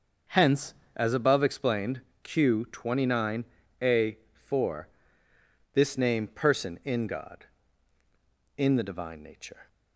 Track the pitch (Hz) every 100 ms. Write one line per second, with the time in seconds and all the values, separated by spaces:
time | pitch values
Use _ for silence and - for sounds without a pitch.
0 | _ _ _ 185 156 139 - - _ -
1 | 113 123 120 139 139 - 131 104 104 131
2 | _ _ - 165 139 110 117 - 117 127
3 | 127 123 107 113 113 _ _ _ 127 117
4 | 110 110 _ _ _ 139 107 76 - _
5 | _ _ _ _ _ _ _ 135 143 -
6 | 127 113 107 - 151 135 92 85 143 120
7 | 110 76 - - - _ _ _ _ _
8 | _ _ _ _ _ - 139 131 95 87
9 | 82 80 76 - - - - _ _